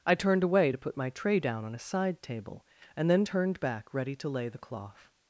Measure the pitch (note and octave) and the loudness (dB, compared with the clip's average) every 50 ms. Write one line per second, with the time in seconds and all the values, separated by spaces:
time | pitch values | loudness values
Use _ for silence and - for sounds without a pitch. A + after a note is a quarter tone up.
0 | _ E3+ F3+ F3 - G3 F#3+ F#3+ F#3 F3 F3+ G3 F3 C#3 C3 C3+ - D3+ - D3+ | _ 2 2 4 4 2 4 4 4 4 4 4 4 4 2 0 -6 -8 -6 -4
1 | C3 B2+ - - - G#3 G#3 F#3+ C#3+ B2+ A2+ A2+ A2 A2 A2+ A#2 - - - F#3 | -6 -6 -6 -2 0 2 2 2 2 0 -2 -2 -6 -6 -8 -10 -8 -4 -2 0
2 | F#3+ F#3+ F3 - - - B2 A2+ G2+ - - - _ _ _ _ - - _ - | 0 -2 -2 -4 -8 -8 -8 -8 -8 -10 -14 -14 _ _ _ _ -20 -16 _ 0
3 | D#3 E3+ F3 F#3 G#3 - - F#3 F3+ F#3 F#3 - - C3 A#2 G#2+ - - - C3+ | 4 4 6 6 4 2 0 0 0 0 -2 -2 -2 -2 -2 -4 -8 -6 -4 -4
4 | C3 C3+ C#3 - - D3+ C3+ B2+ A#2+ A#2+ A#2 B2 - - B2+ G#2 G2+ G2+ - - | -4 -4 -6 -6 -6 -4 -4 -2 -4 -4 -8 -10 -12 -10 -10 -10 -10 -12 -16 -20
5 | - _ _ _ _ | -20 _ _ _ _